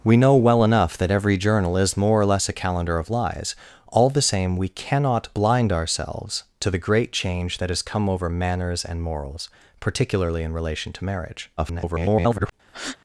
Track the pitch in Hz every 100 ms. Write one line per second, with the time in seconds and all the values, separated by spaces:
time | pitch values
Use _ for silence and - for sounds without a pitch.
0 | 110 117 131 135 120 117 110 113 87 -
1 | 90 101 104 98 104 107 90 92 95 -
2 | 104 110 101 98 - - 92 90 85 85
3 | 80 120 101 71 78 - - - - 113
4 | 127 139 - 98 92 92 95 - - 139
5 | 143 117 - - 104 123 110 85 82 -
6 | 80 - 101 - - _ 104 90 92 107
7 | 120 - 98 90 90 - 90 87 - 110
8 | 101 92 87 87 90 90 90 87 87 85
9 | 82 76 69 80 - _ _ _ - -
10 | 131 101 87 82 80 82 82 78 - -
11 | 92 95 78 - - - 78 85 82 85
12 | 87 107 110 113 - _ _ - - -